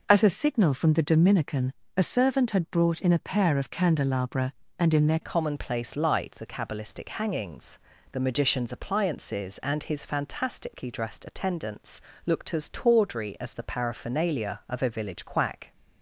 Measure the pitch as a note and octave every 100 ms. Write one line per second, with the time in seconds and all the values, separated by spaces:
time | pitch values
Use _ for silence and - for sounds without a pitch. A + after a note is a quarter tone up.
0 | - G3+ G#3 - D4 - F3 C3+ D#3+ D3+
1 | D3 D#3+ F3+ G3 C#3+ C#3 B2+ - - -
2 | - - C4 C4+ B3 G3 E3 E3+ E3+ E3
3 | F3 E3+ - G3+ F#3 C#3 C3+ - F3+ D#3
4 | C3+ C3 B2+ C3+ C3 - - - E3 D3+
5 | D3+ D#3+ - E3+ D#3 D3 - B2 A#2+ C#3+
6 | D#3 A2 - - A2+ - A#2 G#2+ G#2+ -
7 | - - G#3+ D3 F#2+ C2+ - - _ -
8 | - C3 C3 B2 C#3 C3 B2 B2 - G3+
9 | G3 C3+ - G#2 F#2+ - C#3 D3 - D3+
10 | - D3 C#3+ - C4 - - - B2 -
11 | A2+ - - - F#3+ F3 A2 - - -
12 | - - - E3 - D#3+ - - A#3+ A#3
13 | G3+ A#2 G#2+ - A#2+ - - B2+ A#2+ A#2
14 | - C#3 F3 C#3 G#2 G2 - B2 B2+ A2+
15 | G#2 F2+ - D#3 A#2+ - - _ _ _